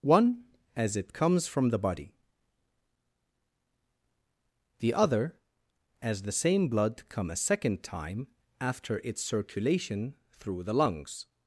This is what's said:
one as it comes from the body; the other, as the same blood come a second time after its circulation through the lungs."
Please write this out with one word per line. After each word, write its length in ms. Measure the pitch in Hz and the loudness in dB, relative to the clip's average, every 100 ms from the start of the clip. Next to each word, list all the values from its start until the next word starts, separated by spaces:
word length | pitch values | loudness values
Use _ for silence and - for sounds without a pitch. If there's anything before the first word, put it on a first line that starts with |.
one 420 | 139 175 240 240 - _ _ | 6 6 6 2 -10 _ _
as 200 | - 110 | -2 0
it 200 | 101 98 | 0 -4
comes 340 | - 170 180 - | 0 2 2 0
from 240 | - 127 | 0 2
the 80 | 110 | 2
body; 360 | 95 82 73 _ _ _ _ _ _ _ _ _ _ _ _ _ _ _ _ _ _ _ _ _ _ _ _ _ _ _ | 0 -2 -10 _ _ _ _ _ _ _ _ _ _ _ _ _ _ _ _ _ _ _ _ _ _ _ _ _ _ _
the 120 | 113 | 0
other, 460 | 117 208 110 151 - _ _ _ _ _ _ | 4 4 4 0 -6 _ _ _ _ _ _
as 200 | 117 101 | -4 -4
the 100 | 101 | -4
same 360 | - 165 196 165 | 0 2 2 2
blood 400 | 110 107 113 - | 2 2 -2 -10
come 220 | - 87 | -6 -4
a 60 | 82 | -4
second 460 | - 202 127 95 | -2 0 0 -2
time 460 | - 92 78 101 139 _ _ _ | -6 -8 -6 -8 -10 _ _ _
after 380 | 127 123 - 107 | -6 -6 -4 -4
its 180 | 120 107 | -4 -8
circulation 960 | - 110 101 - 117 175 - 104 117 - _ | -4 -4 -2 -2 0 0 -2 -6 -6 -10 _
through 320 | _ 107 90 | _ -8 -6
the 100 | 90 | -2
lungs." 540 | 120 143 80 69 - - _ | 2 2 0 -10 -16 -18 _